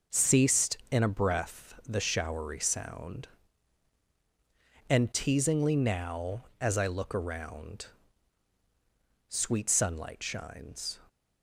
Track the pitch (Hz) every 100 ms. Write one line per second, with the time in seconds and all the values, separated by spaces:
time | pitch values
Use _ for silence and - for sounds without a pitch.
0 | _ - - 135 131 - - - - 127
1 | 113 98 98 87 - - - - - 104
2 | - 107 82 80 78 76 - - - -
3 | 80 107 - - _ _ _ _ _ _
4 | _ _ _ _ _ _ _ - - 131
5 | 120 - - 139 139 156 147 151 123 90
6 | 87 85 87 104 - _ 123 101 98 90
7 | 92 101 85 82 80 76 78 - - _
8 | _ _ _ _ _ _ _ _ _ _
9 | _ _ _ - - 110 104 - 98 80
10 | - - - - 78 - - - - -
11 | - _ _ _